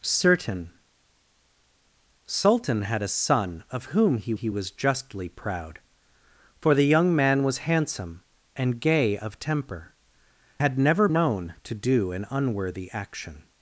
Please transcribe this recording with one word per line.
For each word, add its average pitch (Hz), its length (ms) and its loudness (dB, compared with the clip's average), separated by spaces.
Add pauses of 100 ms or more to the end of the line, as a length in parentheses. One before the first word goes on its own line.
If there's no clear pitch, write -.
CERTAIN 101 680 0 (1500)
Sultan 202 580 2
had 104 200 -2
a 101 40 -4
son 95 640 -2
of - 240 -10
whom 180 240 4
he 110 160 -4
he 110 160 -4
was 101 220 -4
justly 127 580 -4
proud, 82 520 -8 (800)
for 151 160 2
the 143 120 4
young 165 280 4
man 139 280 4
was 135 260 -2
handsome 104 540 -2 (340)
and 123 240 -2
gay 139 380 2
of 107 200 -8
temper, 135 560 -6 (640)
had 139 200 0
never 160 340 4
known 113 420 0 (120)
to 120 100 -6
do 107 380 0
an 95 180 -6
unworthy 98 600 -4
action. 85 540 -10 (140)